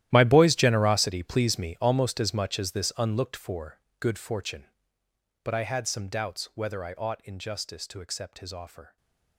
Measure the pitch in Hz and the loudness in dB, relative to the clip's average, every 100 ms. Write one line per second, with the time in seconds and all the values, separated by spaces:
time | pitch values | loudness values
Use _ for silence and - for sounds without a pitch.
0 | _ 123 120 143 165 - 127 110 104 104 | _ 6 10 8 8 6 4 6 4 4
1 | - 90 - 127 117 - 82 85 120 131 | 0 -4 -4 0 0 -2 -6 0 0 2
2 | 127 - 107 107 95 - 95 101 90 - | 0 -2 -2 -2 -4 -4 -4 -4 -4 -2
3 | 113 107 135 - - 90 78 - _ _ | -2 -2 -4 -6 -8 -8 -10 -16 _ _
4 | 120 107 - 110 - 78 73 _ _ _ | -4 -4 -6 -8 -6 -14 -18 _ _ _
5 | _ _ _ _ 110 113 107 131 113 120 | _ _ _ _ -4 -4 -2 -4 -4 -6
6 | 98 110 107 - - - 107 98 87 92 | -6 -6 -6 -8 -12 -6 -6 -6 -10 -6
7 | 110 110 - 95 110 101 - 82 - 98 | -6 -6 -10 -12 -8 -8 -10 -12 -12 -12
8 | 87 - 95 - 92 90 87 - - _ | -10 -10 -10 -12 -12 -12 -14 -18 -20 _
9 | _ _ _ | _ _ _